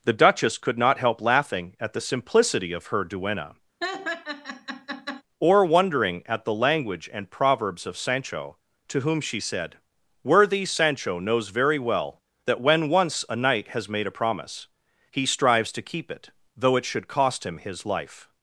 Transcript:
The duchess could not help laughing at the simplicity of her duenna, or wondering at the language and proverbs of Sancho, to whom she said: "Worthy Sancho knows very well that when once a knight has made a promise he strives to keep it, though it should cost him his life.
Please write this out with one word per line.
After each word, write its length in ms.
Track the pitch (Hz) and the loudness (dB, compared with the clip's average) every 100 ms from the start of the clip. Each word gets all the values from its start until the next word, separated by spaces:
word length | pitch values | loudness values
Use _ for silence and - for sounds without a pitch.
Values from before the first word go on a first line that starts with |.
The 100 | - | 0
duchess 440 | 110 160 - 117 - | 6 6 6 -2 -2
could 200 | - 117 | -4 2
not 220 | 123 135 | 2 4
help 220 | 123 113 | 0 0
laughing 540 | 110 131 147 95 87 _ | 2 2 2 -6 -8 _
at 140 | 110 | -8
the 80 | - | -6
simplicity 720 | - 131 - 220 233 117 90 | -4 -6 2 2 2 -2 -4
of 160 | 85 - | -8 -6
her 160 | 107 | -6
duenna, 520 | 90 95 98 101 76 - _ _ 359 370 330 339 302 285 269 254 - 254 - 262 - - _ _ | -4 -6 -4 -4 -8 -16 _ _ -8 -8 -8 -10 -10 -14 -14 -16 -14 -16 -12 -12 -12 -14 _ _
or 240 | 160 202 | 4 4
wondering 580 | 180 170 190 139 98 87 - | 6 4 4 2 0 -2 -6
at 180 | 113 | -4
the 100 | - | -2
language 560 | 107 127 160 117 87 - | 0 2 2 -2 -8 -8
and 160 | 107 95 | -12 -12
proverbs 560 | - 135 135 104 87 - | 0 2 2 0 -4 -10
of 120 | - | -6
Sancho, 600 | - 127 - 80 71 - _ _ _ | -4 -4 -4 -10 -10 -16 _ _ _
to 100 | 143 | -4
whom 200 | 135 160 | -2 -2
she 180 | - 107 | -4 -6
said: 380 | - 95 80 - _ _ _ _ | -6 -6 -8 -12 _ _ _ _
"Worthy 440 | 123 180 208 196 185 | 4 6 6 2 -4
Sancho 520 | - 156 139 107 90 | 0 2 2 -4 -4
knows 320 | 95 117 104 | 0 0 0
very 300 | 107 139 151 | 0 0 0
well 400 | 120 95 71 - _ _ - | 0 -2 -2 -10 _ _ -2
that 140 | 123 | 2
when 300 | 127 160 151 | 4 4 4
once 340 | 180 175 - - | 2 2 -2 -6
a 80 | 113 | -2
knight 320 | 131 113 - | 0 0 -2
has 180 | 120 101 | -8 -4
made 200 | 107 98 | -4 -4
a 40 | |
promise 560 | - 113 98 64 - - _ _ _ _ | -2 -2 -2 -8 -16 -16 _ _ _ _
he 140 | 139 131 | -4 -2
strives 440 | - 131 117 110 | 2 4 4 2
to 120 | - | -6
keep 280 | - 170 - | -8 -10 -10
it, 200 | 71 - _ _ - | -14 -14 _ _ 0
though 200 | 127 127 | 2 2
it 80 | |
should 220 | - 113 95 | 0 -6 -4
cost 400 | 143 135 - - | 0 0 0 -8
him 120 | 80 | -8
his 280 | 104 90 107 | -10 -8 -4
life. 420 | 92 71 - - _ | -4 -4 -16 -20 _